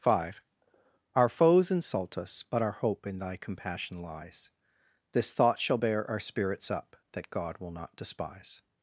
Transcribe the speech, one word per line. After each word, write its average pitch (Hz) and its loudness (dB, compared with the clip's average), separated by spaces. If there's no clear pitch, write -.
Five 95 0
Our 123 6
foes 175 6
insult 131 -2
us, - -6
but 117 -2
our 107 0
hope 107 -2
In 98 -6
thy 92 -6
compassion 90 -8
lies; 82 -10
This 120 0
thought 120 4
shall - 0
bear 110 0
our 107 -2
spirits 98 -4
up, - -6
That - -10
God 85 -6
will 87 -10
not 82 -12
despise. - -10